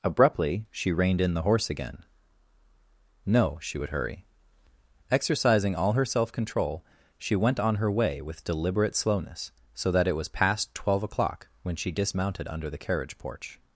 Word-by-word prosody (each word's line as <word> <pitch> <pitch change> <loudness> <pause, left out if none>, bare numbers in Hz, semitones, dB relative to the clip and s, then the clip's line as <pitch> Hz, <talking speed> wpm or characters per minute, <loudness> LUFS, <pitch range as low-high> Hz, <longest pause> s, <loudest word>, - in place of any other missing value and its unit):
Abruptly 105 +5 +4
she 95 - -1
reined 90 +1 +2
in 90 -2 +2
the 80 - -1
horse 110 +3 +3
again. 75 - -7 1.2
No, - - +3
she - - -6
would - - -5
hurry. - - -4 0.9
Exercising 105 -6 +3
all 100 +3 +2
her 135 +3 +3
self 115 -2 0
control, 115 -2 -3 0.3
she - - -2
went 115 +6 +2
on 110 +1 +2
her 105 0 +1
way 115 +2 +1
with 80 +1 -11
deliberate 90 +6 0
slowness, 105 -6 -1 0.2
so 90 +9 -1
that 90 0 +4
it 90 - +1
was 80 - -4
past 100 +2 +1
twelve 100 0 0
o'clock 105 - -3
when 90 -2 -4
she 85 +3 -3
dismounted 100 +1 -2
under 80 -1 -6
the 75 - -8
carriage - - -4
porch. - - -11
95 Hz, 165 wpm, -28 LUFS, 90-105 Hz, 1.2 s, Abruptly